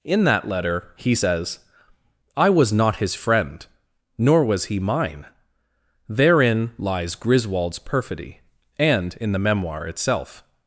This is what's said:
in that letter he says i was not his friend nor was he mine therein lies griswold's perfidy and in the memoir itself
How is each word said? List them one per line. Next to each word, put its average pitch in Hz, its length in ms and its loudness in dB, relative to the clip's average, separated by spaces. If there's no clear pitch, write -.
in 202 200 0
that 123 240 2
letter 90 480 -2
he 123 200 0
says 87 480 -2
i 175 140 4
was 147 220 4
not 110 260 2
his 101 180 -2
friend 87 500 -2
nor 147 260 4
was 104 220 0
he 101 140 -4
mine 98 460 -4
therein 117 720 2
lies 92 380 -4
griswold's 98 640 0
perfidy - 600 -8
and 117 380 0
in 107 160 -4
the 95 80 0
memoir 92 480 -2
itself - 560 -6